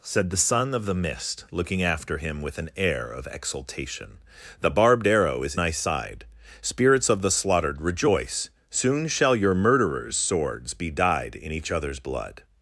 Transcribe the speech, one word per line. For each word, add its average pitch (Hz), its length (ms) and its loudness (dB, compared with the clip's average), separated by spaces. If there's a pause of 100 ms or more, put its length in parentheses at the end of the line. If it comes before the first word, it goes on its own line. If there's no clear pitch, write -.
said 95 260 0
the 90 80 -2
Son 123 360 2
of 113 120 -2
the 98 100 0
Mist, - 560 -4
looking 90 320 -2
after 80 340 -2
him 73 240 -6
with 76 160 -6
an 80 180 -8
air 67 360 -2
of 65 160 -10
exultation; - 880 -10 (440)
"the 82 100 4
barbed 113 340 6
arrow 87 380 4
is 71 140 -6
thy 85 140 0
side! 67 540 -4 (360)
Spirits 131 480 2
of 101 120 4
the 95 100 2
slaughtered, 78 500 2
rejoice! 87 680 0 (220)
soon 143 360 0
shall 139 280 4
your 98 200 4
murderers' 92 600 2
swords 64 580 -2
be 85 160 -6
dyed 76 460 0
in 67 160 -12
each 78 200 -6
other's 71 280 -4
blood." 62 440 -8 (180)